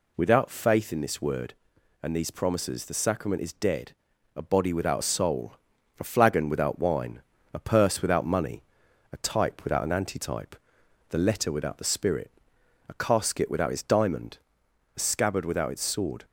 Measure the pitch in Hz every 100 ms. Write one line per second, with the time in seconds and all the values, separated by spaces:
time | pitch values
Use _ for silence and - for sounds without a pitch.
0 | _ - 90 120 - - 117 110 107 80
1 | 71 - 73 65 62 - _ _ _ _
2 | 76 82 82 - 92 87 - 60 - -
3 | - 107 104 92 85 - 101 73 62 _
4 | _ _ _ - 80 95 92 85 82 64
5 | - - 90 65 57 - _ _ _ _
6 | - - 113 87 76 73 73 - 87 73
7 | 60 57 _ _ _ - - 110 98 -
8 | 90 87 71 92 69 57 _ _ _ _
9 | _ - - 113 87 - - 73 76 90
10 | 95 - - 58 50 - _ _ _ _
11 | _ 82 95 104 - 76 71 - - -
12 | 104 69 - _ _ _ _ _ - -
13 | - 113 - - - 78 73 65 - 107
14 | 107 67 57 - _ _ _ _ _ -
15 | - - 107 98 82 85 69 69 - -
16 | 90 58 -